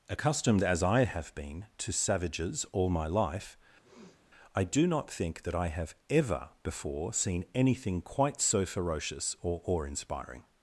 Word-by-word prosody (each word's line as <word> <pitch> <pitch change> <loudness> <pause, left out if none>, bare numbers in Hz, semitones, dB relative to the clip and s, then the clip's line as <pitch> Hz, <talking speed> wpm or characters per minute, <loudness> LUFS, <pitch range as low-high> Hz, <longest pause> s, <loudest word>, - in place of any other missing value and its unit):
Accustomed 145 -9 +3
as 90 -4 +2
I - - +6
have - - -7
been 75 +7 -11
to - - -4
savages - - 0
all 90 -1 +2
my 80 -3 0
life, 105 +7 -1 1.0
I 95 - +3
do 140 - +4
not 155 -5 0
think 80 -1 -5
that 85 - -5
I 85 0 0
have 80 -1 -6
ever - - +2
before - - -5
seen 90 -1 +1
anything 125 -7 +2
quite 140 - 0
so 95 - +5
ferocious 85 -4 -2
or 85 -1 -3
awe 90 -4 0
inspiring. 70 -3 -7
90 Hz, 150 wpm, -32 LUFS, 85-115 Hz, 1.0 s, I